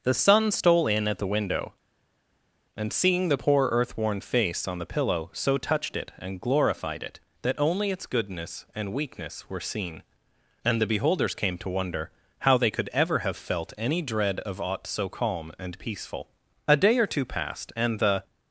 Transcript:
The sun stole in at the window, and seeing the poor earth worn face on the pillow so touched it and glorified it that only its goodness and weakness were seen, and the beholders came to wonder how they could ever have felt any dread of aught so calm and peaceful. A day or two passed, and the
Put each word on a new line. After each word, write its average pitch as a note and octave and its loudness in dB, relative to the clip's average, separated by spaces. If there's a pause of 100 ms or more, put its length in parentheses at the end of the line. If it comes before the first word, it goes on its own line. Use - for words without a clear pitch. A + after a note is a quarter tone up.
The B2+ 2
sun A3 6
stole E3+ 4
in G#2+ 2
at G#2 0
the G2 0
window, G2 -2 (1000)
and A2 -2
seeing F3+ 2
the C#3+ 2
poor C#3 2
earth A#2+ 0
worn G#2+ -2
face G2 0
on F2+ -4
the E2+ -4
pillow F#2 -2
so C#3 0
touched - -2
it - -8
and F#2+ -6
glorified A2+ 0
it - -12 (220)
that B2+ -2
only F#3 0
its - -8
goodness G2 -4
and G2+ -4
weakness A#2+ -8
were F#2 -4
seen, E2+ -6 (600)
and A2+ 2
the G#2+ 4
beholders A#2 2
came F2+ 0
to - -6
wonder F2+ -2 (280)
how C3 6
they A#2+ 2
could G#2 -4
ever D#3 2
have G2+ -2
felt - -4
any C#3 0
dread G#2+ 0
of F#2+ -6
aught F#2 -4
so G2 -4
calm F2 -2
and F2+ -6
peaceful. - -8 (400)
A D3 8
day G#3+ 4
or A3 2
two C3+ -2
passed, - -4
and A#2 0
the G2+ 2 (280)